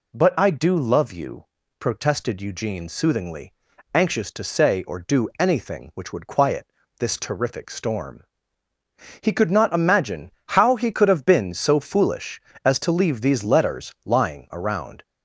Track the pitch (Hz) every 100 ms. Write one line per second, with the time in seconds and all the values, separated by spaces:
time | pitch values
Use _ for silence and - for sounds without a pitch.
0 | _ 113 175 165 196 147 170 180 120 131
1 | 123 87 67 58 _ _ _ _ 127 110
2 | 147 143 - 95 101 95 110 92 85 -
3 | 160 120 87 78 67 _ _ _ _ 160
4 | 180 117 101 - 104 - 147 95 - 87
5 | 85 139 110 - 185 135 - 73 73 -
6 | 90 87 80 - 139 87 - _ _ _
7 | 120 - - 95 117 78 - - 117 107
8 | 69 57 _ _ _ _ _ _ _ _
9 | - - - - 170 202 220 170 170 196
10 | 117 82 78 _ - - 226 247 233 -
11 | 196 175 156 160 95 90 - 147 - 202
12 | 147 - - - _ - 131 139 - 170
13 | 185 120 127 131 104 143 104 64 - -
14 | - 123 98 73 62 82 101 98 62 67
15 | _ _